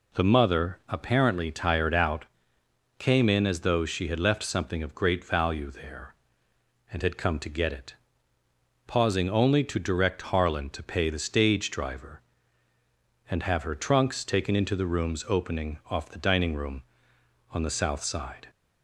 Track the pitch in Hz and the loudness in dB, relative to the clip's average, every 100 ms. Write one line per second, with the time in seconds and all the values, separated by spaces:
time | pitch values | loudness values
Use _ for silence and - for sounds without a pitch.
0 | _ - 95 123 110 82 87 92 - 90 | _ 0 4 6 4 2 0 -6 -10 -10
1 | - 127 127 90 82 - 87 80 80 82 | 0 2 2 0 -4 -2 0 2 2 2
2 | 82 82 - _ _ _ _ _ _ _ | 2 -2 -8 _ _ _ _ _ _ _
3 | - 131 113 101 101 85 92 85 82 - | 2 4 4 4 2 0 0 0 0 -4
4 | 85 82 98 107 - 95 - 82 76 - | -4 0 2 0 -2 -4 -4 -6 -6 -2
5 | 92 90 - 87 82 80 69 - 71 64 | 0 0 -2 0 0 -2 -6 -12 -14 -14
6 | 65 _ _ _ _ _ _ _ _ 85 | -16 _ _ _ _ _ _ _ _ -2
7 | 90 - 95 76 78 73 80 69 - - | -2 0 -2 -2 -4 -2 -2 -4 -14 -20
8 | _ _ _ _ _ _ _ _ - 123 | _ _ _ _ _ _ _ _ -2 2
9 | 113 95 90 110 127 143 139 101 90 90 | 2 2 2 4 4 4 2 -4 0 2
10 | 92 - - 95 87 76 71 - - 90 | 2 0 0 2 4 2 -6 -12 -4 0
11 | 80 76 - 113 110 101 - - 65 65 | 0 -2 -2 2 4 2 -2 -6 -6 -8
12 | - - _ _ _ _ _ _ _ _ | -14 -20 _ _ _ _ _ _ _ _
13 | _ _ - 87 87 85 78 78 - 139 | _ _ -6 -4 0 -2 -2 -8 2 2
14 | 131 - - 98 95 101 98 92 92 85 | 2 -2 -2 0 2 0 0 0 0 0
15 | 82 80 - 95 87 82 78 78 - 90 | 0 -2 0 -2 0 -6 -6 -8 -4 -6
16 | - 85 98 92 85 76 69 67 - _ | -4 -4 2 2 2 -2 -4 -8 -14 _
17 | _ _ _ _ _ 90 87 - 87 71 | _ _ _ _ _ -4 -2 0 -2 -2
18 | - 82 69 - - _ _ _ | -6 -6 -8 -14 -20 _ _ _